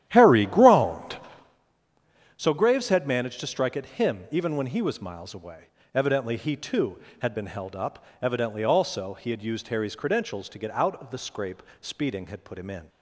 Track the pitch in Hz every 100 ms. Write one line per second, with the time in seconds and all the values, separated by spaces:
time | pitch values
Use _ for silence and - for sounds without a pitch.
0 | _ 233 220 117 104 - 254 180 95 82
1 | - - - - _ _ _ _ _ _
2 | _ _ _ _ 165 151 226 262 - 185
3 | 143 123 123 - 143 - 131 143 131 -
4 | 214 101 92 165 170 147 131 185 190 -
5 | 95 87 87 95 85 80 - _ _ 135
6 | 139 135 117 117 156 143 - 247 120 -
7 | - - 120 110 98 107 95 95 113 -
8 | - _ 123 120 117 107 110 175 180 -
9 | 95 98 120 113 110 113 - 113 104 -
10 | 147 226 - 101 95 107 107 113 170 190
11 | 127 127 - - 98 92 - - - -
12 | 143 98 90 101 - 101 95 95 78 _